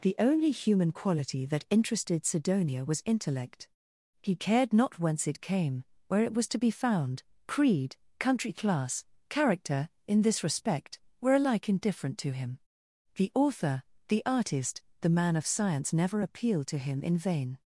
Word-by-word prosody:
The 190 -1 +1
only 310 +7 +4
human 205 - +2
quality 145 -8 -2
that 150 0 -2
interested 205 -6 +2
Sidonia 165 -6 0
was 155 -1 -2
Intellect. 150 - -3 0.5
He 195 - 0
cared 225 +8 +2
not 230 -1 +4
whence 160 -2 0
it 150 - -4
came; 155 -9 -2 0.2
where 200 +4 +3
it 230 - -2
was 235 -2 +1
to 250 - -1
be 240 -2 +3
found: 170 - -1 0.2
creed, 200 - +2 0.2
country, 245 -5 0
class, 155 -11 -1 0.2
character, 175 - 0 0.2
in 210 +1 +5
this 220 -2 +3
respect, 155 -2 -2 0.2
were 265 +1 +4
alike 260 -7 +2
indifferent 185 -8 -1
to 145 - -3
him. 130 0 -7 0.6
The 190 +1 +1
author, 175 - +1 0.2
the 215 0 +1
artist, 210 - -1 0.2
the 170 -1 +3
man 175 -1 +3
of 155 - -1
science, 180 -11 0
never 185 +5 +1
appealed 195 - -1
to 150 - -3
him 140 0 -4
in 175 +2 +1
vain. 145 -8 -3
180 Hz, 160 wpm, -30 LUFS, 145-220 Hz, 0.6 s, in